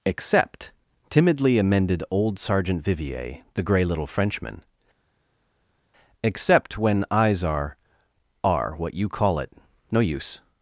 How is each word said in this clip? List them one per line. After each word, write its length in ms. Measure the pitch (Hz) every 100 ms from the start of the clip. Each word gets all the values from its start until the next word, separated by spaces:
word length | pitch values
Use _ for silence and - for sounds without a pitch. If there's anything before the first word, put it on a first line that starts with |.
"Except," 680 | 95 - - 196 - - - _ _ _ _
timidly 480 | 147 175 147 135 117
amended 440 | 98 101 92 87 -
old 300 | 95 110 98
Sergeant 440 | - 98 92 90
Vivier, 580 | 78 82 73 64 62 67 _
the 100 | -
gray 220 | 90 95
little 220 | 90 80 76
Frenchman, 560 | - 101 - 55 52 _ _ _ _ _ _ _ _ _ _ _ _ _ _ _ _
"except 560 | 110 - - 175 - -
when 260 | 110 101 98
eyes 320 | 107 110 95
are 340 | 85 76 73 - _ _ _ _ _ _
are 300 | 98 80 53
what 200 | 80 82
you 140 | 85 101
call 320 | - 104 80
it, 100 | 65 - _ _ _
no 80 | 110
use." 420 | 101 69 - - _ _